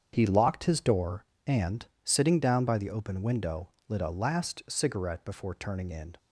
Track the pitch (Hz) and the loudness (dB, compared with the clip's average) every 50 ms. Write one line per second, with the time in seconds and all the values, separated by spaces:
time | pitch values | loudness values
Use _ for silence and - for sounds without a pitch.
0 | _ _ - 120 113 101 95 101 113 139 - - - - 165 - - 127 107 92 | _ _ 2 4 4 6 6 6 4 4 2 0 0 0 0 2 2 2 2 2
1 | 87 85 90 95 - _ _ _ _ - 139 120 90 85 101 117 - _ _ _ | 2 -2 -6 -8 -12 _ _ _ _ 0 0 0 0 0 -4 -6 -8 _ _ _
2 | _ - - - 139 160 175 165 143 127 123 127 123 120 113 107 101 95 101 110 | _ -2 2 2 4 4 4 4 4 4 2 2 2 2 0 0 0 -4 -6 -6
3 | 107 - 95 92 98 117 123 117 92 82 78 80 87 - _ _ _ - 110 98 | -6 -4 -6 -2 -2 0 0 0 -2 -4 -4 -6 -8 -12 _ _ _ -6 -4 -2
4 | 90 80 85 90 107 135 160 175 170 - - - - - - - - 139 123 104 | -2 -2 -2 -2 -2 0 0 -2 -4 -4 -10 -12 -12 -8 -4 -2 -2 0 0 -2
5 | 92 87 85 - _ - 98 - - 95 85 _ - 104 98 92 92 90 82 80 | -4 -4 -4 -6 _ -12 -10 -8 -8 -8 -8 _ -6 -6 -4 -4 -6 -6 -8 -8
6 | 78 82 85 - _ _ | -10 -12 -16 -18 _ _